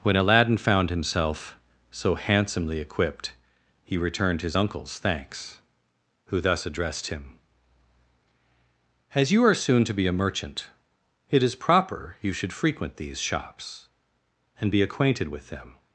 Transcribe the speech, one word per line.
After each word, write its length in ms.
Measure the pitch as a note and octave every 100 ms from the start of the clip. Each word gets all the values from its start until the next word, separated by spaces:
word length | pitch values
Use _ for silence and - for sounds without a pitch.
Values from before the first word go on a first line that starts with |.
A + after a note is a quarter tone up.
When 120 | G#2
Aladdin 420 | F#2+ F#2+ A2+ A#2 A2
found 320 | - G2 F2+
himself 680 | F2+ D#2 F2 D#2 D#2 - - _ _ _
so 240 | - G2+
handsomely 640 | E2 - G#2 G2+ - D#2+ D#2+
equipped, 540 | D2+ - E2 - - - _ _ _ _
he 140 | _ F#2
returned 440 | E2+ - F#2+ E2
his 160 | F2 F#2
uncles 420 | G2+ C#2+ - -
thanks, 640 | G2+ D#2 C#2 - - - _ _ _ _ _ _ _
who 140 | F#2+
thus 260 | F#2 E2+ E2+
addressed 400 | D2+ E2 D2+ -
him: 320 | D#2 C2+ - _ _ _ _ _ _ _ _ _ _ _ _ _ _ _ _ _ C#3
"As 160 | C3+
you 120 | G#3
are 120 | A#3+ F3+
soon 280 | - B2 A2
to 80 |
be 120 | G2+ F#2
a 60 |
merchant, 580 | F2+ G2 - D#2 - - _ _ _ _ _ _
it 120 | C#3+
is 140 | B2 -
proper 600 | - F3+ F#3 - D2 -
you 100 | G2
should 200 | F2+ F#2
frequent 440 | - D#3+ - D#2 -
these 240 | D2 C2+
shops, 680 | - D#2+ - - - - _ _ _ _ _ _ _ _
and 120 | G#2
be 120 | G2+
acquainted 460 | G2 - C#3 A#2+ D#2
with 200 | C#2+ -
them." 280 | D2+ - - _